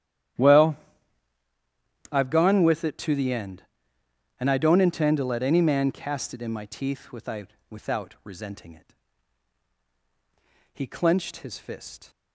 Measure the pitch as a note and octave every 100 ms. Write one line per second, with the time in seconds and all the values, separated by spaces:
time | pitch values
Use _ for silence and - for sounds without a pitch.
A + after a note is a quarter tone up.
0 | _ _ _ - C#3 C#3+ D#3+ C#3 _ _
1 | _ _ _ _ _ _ _ _ _ _
2 | - C#3+ C3 D#3+ F3 G3+ E3 D#3+ D#3+ -
3 | - C#3+ C3 B2 G2 F#2+ _ _ _ _
4 | _ _ _ _ C3 C3+ D#3 F3+ F#3 E3+
5 | D3+ D3+ B2+ A#2+ B2+ E3+ E3 C#3 C#3 -
6 | D3 C#3+ - A#2 A#2 A2 G#2 - C3+ C3+
7 | - A#2 - G#2+ G2 _ _ G#2+ - A#2
8 | G2 - A2 F2+ G2+ G2+ E2+ D#2 _ _
9 | _ _ _ _ _ _ _ _ _ _
10 | _ _ _ _ _ _ _ - C3+ -
11 | E3+ F3+ - - B2+ - - G#2+ - -
12 | - _ _